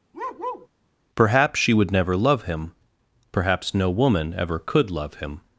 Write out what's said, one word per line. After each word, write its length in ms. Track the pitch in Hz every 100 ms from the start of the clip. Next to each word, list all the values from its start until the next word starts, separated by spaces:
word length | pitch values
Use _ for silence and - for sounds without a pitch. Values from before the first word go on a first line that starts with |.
| _ 311 494 285 466 466 - _ _ _ _
Perhaps 440 | - 110 127 147 -
she 140 | -
would 160 | 107 95
never 260 | 95 87 92
love 280 | 127 135
him; 280 | - 80 80 _ _ _ _ _ _
perhaps 420 | - 90 92 -
no 160 | 98 92
woman 440 | 92 135 95 78
ever 240 | 90 87 82
could 320 | - 156 117
love 260 | 82 73 -
him. 240 | 76 76 _